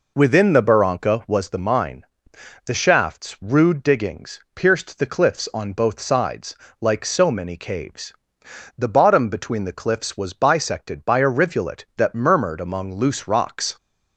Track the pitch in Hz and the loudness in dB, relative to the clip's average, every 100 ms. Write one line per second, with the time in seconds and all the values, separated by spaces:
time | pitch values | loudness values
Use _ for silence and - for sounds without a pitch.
0 | _ 135 139 151 208 139 110 110 95 90 | _ 2 4 6 6 4 6 4 4 0
1 | 107 113 - 104 98 - 95 123 82 65 | -2 -2 0 -2 -2 -6 -2 -2 -2 -10
2 | _ _ _ - - - - 123 - 160 | _ _ _ -20 -20 -16 -8 0 4 4
3 | 85 - - - 98 143 170 156 147 135 | 2 -6 -18 -14 0 4 4 2 0 0
4 | 101 76 - - _ - 180 180 - - | -2 -8 -18 -20 _ -2 0 0 -4 -8
5 | 143 - 165 - - 110 101 95 113 107 | -6 2 0 0 -8 -6 -6 -2 -2 -2
6 | - 127 92 55 - - - _ 110 107 | -2 0 0 -8 -16 -20 -20 _ -2 -2
7 | - - 180 107 87 85 - 92 - - | -4 0 2 0 -8 -10 -8 -8 -8 -14
8 | - _ _ _ - - - - 117 131 | -20 _ _ _ -20 -20 -20 -6 2 6
9 | 185 185 117 101 - 110 92 - 113 113 | 6 4 2 -4 -6 -4 -4 -6 -4 -4
10 | - - 95 - 135 165 - - - 73 | -6 -8 -10 0 0 2 -2 -8 -8 -8
11 | - 123 139 123 175 127 82 - - - | 0 2 2 2 0 -2 -6 -10 -16 -2
12 | - 113 135 180 95 80 87 95 95 95 | -2 0 2 2 0 -6 -6 -6 -8 -2
13 | 135 131 - 110 - - - - _ _ | -2 -2 -2 -2 -2 -6 -10 -10 _ _
14 | _ | _